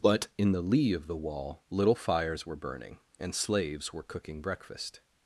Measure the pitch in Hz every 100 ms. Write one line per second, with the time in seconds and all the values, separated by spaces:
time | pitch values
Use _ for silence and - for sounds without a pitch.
0 | - 110 - - 101 92 90 131 131 87
1 | 78 82 78 73 69 - _ 95 101 117
2 | - 82 82 80 - 73 71 65 55 -
3 | _ _ 90 - - 104 80 73 - 82
4 | - - - 78 92 92 - - - -
5 | _ _